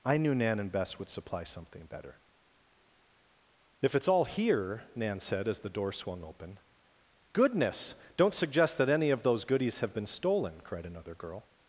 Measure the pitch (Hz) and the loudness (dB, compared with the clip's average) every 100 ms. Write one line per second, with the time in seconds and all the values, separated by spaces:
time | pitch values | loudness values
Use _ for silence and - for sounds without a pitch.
0 | 127 151 156 131 113 107 101 95 92 - | 2 2 4 2 2 0 0 -2 -2 -6
1 | 98 - - 87 85 - 82 85 82 - | -10 -10 -8 -8 -8 -12 -16 -18 -14 -14
2 | 69 - _ _ _ _ _ _ _ _ | -14 -20 _ _ _ _ _ _ _ _
3 | _ _ _ _ _ _ _ _ 147 139 | _ _ _ _ _ _ _ _ 0 2
4 | - 185 139 - 226 135 95 110 - 120 | 4 4 2 0 2 2 0 -6 -10 -4
5 | 110 95 - 98 104 101 101 98 98 - | -2 -2 -2 -2 0 -4 -6 -4 -4 -4
6 | - 90 80 - 82 101 _ _ _ _ | -8 -8 -12 -14 -16 -16 _ _ _ _
7 | _ _ _ - 262 220 113 - - - | _ _ _ 2 2 4 0 0 -10 -12
8 | - - 196 - 156 143 160 - 135 151 | -12 2 2 2 0 2 2 4 4 4
9 | 151 131 127 117 - 135 123 - 110 107 | 4 4 4 2 2 2 2 0 -4 -2
10 | 104 - 180 202 101 80 - 87 85 85 | -6 -2 0 0 -2 -8 -10 -10 -8 -12
11 | 85 82 87 92 - _ | -14 -12 -10 -12 -16 _